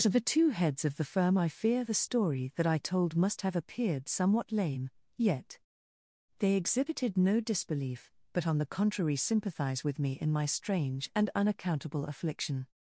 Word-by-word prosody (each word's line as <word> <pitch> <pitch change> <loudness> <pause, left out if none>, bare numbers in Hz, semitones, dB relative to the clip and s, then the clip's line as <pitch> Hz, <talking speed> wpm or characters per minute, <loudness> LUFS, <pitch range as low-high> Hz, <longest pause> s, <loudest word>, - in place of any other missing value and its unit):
To 220 - +6
the 245 - +4
two 320 +7 +4
heads 165 - 0
of 150 -2 -1
the 155 - -1
firm 185 +4 +2
I 175 -2 +2
fear 230 +9 0
the 230 -2 -4
story 155 - +1
that 165 - +1
I 160 -1 +3
told 175 +1 0
must 195 +5 +2
have 190 -1 -1
appeared 170 - -3
somewhat 200 +6 +2
lame, 150 -12 -2 0.3
yet 195 - -1 0.8
they 195 -1 +3
exhibited 245 - 0
no 195 +5 +4
disbelief, 145 - -3 0.2
but 175 -2 -1
on 160 -2 +2
the 150 - +1
contrary 185 -2 0
sympathize 150 - 0
with 145 -2 -2
me 140 -2 -1
in 155 +3 -1
my 150 -1 0
strange 145 -5 -1
and 210 0 +2
unaccountable 165 -8 -1
affliction. 145 -2 -4
175 Hz, 170 wpm, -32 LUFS, 145-210 Hz, 0.8 s, To